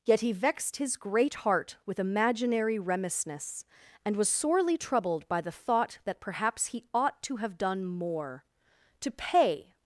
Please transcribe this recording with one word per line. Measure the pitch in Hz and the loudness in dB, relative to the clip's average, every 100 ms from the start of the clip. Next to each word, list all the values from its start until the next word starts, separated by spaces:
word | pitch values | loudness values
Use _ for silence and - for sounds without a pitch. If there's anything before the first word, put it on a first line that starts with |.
Yet | - 233 | 4 4
he | 233 | 4
vexed | 190 262 320 - - | 0 0 0 -6 -4
his | 277 - | -4 -4
great | 202 214 285 | 0 2 2
heart | - 214 180 - - | 2 2 2 0 -12
with | - 190 | -8 -2
imaginary | 190 202 226 226 240 226 220 220 | 0 2 2 2 0 2 0 0
remissness, | 180 185 185 - - 147 - - - - - - | 0 -2 -2 -4 -6 -8 -10 -12 -16 -20 -20 -8
and | 208 | -2
was | 208 208 | 2 2
sorely | - 302 359 349 330 | 2 4 4 4 0
troubled | - 247 180 160 - | 0 0 0 -4 -2
by | 175 | -2
the | 170 | -2
thought | - - 233 233 - | -8 0 2 2 -4
that | - - | -8 -6
perhaps | - 170 269 - - | -8 -2 -2 -2 -6
he | 233 _ | -6 _
ought | 233 277 - | 0 0 -2
to | - 247 | -8 -6
have | 220 175 | -6 -2
done | 190 190 | -2 -2
more. | 185 175 175 160 143 131 _ _ _ _ _ _ | -4 -4 -4 -4 -6 -10 _ _ _ _ _ _
To | 277 | -8
pay | - - 359 247 151 - _ | -6 2 4 4 2 -8 _